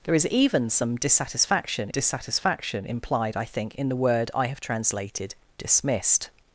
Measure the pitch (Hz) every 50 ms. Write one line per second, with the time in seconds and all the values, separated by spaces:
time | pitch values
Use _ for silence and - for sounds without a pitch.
0 | - - 165 156 160 - 226 247 269 277 - 147 120 113 - - 123 117 120 120
1 | - 143 - - 139 - - - - - 202 175 - - - - 107 98 - 139
2 | 131 - - - - - - - - 196 165 - - - - 104 98 - 117 117
3 | - - 139 117 113 110 104 98 110 - - - 107 110 - - 139 131 127 123
4 | 127 123 120 117 117 - - - 131 123 135 - - - 120 113 110 - - 101
5 | 101 101 _ - 98 95 - - _ _ _ - - - - - - 143 123 95
6 | - - - - - - _ _ _ _